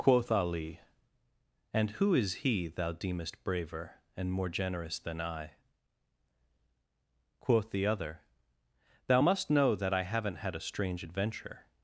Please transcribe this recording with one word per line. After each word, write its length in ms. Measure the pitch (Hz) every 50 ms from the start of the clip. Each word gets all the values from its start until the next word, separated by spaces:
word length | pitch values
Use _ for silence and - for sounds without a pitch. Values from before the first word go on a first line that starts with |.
Quoth 300 | - 139 127 123 117 -
Ali, 480 | 117 101 90 87 85 82 78 80 80 - - _ _ _ _ _ _ _ _ _ _ _ _ _ _ _ _ _ -
"And 180 | 113 107 107
who 240 | 107 - 196 208 185
is 200 | 135 104 92 -
he 340 | - - 135 117 95 87 80
thou 240 | - - 85 85 85
deemest 500 | - - 92 90 87 82 - - _ _
braver 580 | - 92 90 85 76 80 80 85 82 - _ _ _ _
and 160 | 95 92 92
more 160 | 92 95 92
generous 500 | 90 87 - 95 92 90 87 85 80 -
than 220 | - _ 85 80 82
I?" 360 | 82 85 82 78 78 76 - _ _ _ _ _ _ _ _ _ _ _ _ _ _ _ _ _ _ _ _ _ _ _ _ _ _ _ _ _ _ _ _ _ _ _ _ _
Quoth 300 | - - 120 113 101 -
the 140 | - 98 95
other, 360 | 101 110 101 85 76 78 - _ _ _ _ _ _ _ _ _ _ _ _ _ _ _ _ _
"Thou 140 | - 127 127
must 300 | 143 165 196 190 - -
know 260 | 151 147 139 131 110
that 200 | 92 98 92 95
I 80 | 92
haven't 320 | 92 90 107 113 107 104 87
had 200 | 80 101 98 87
a 60 | -
strange 420 | - - - - 101 92 90 87
adventure. 680 | - 82 87 98 101 113 - - - - - - _ _ _ _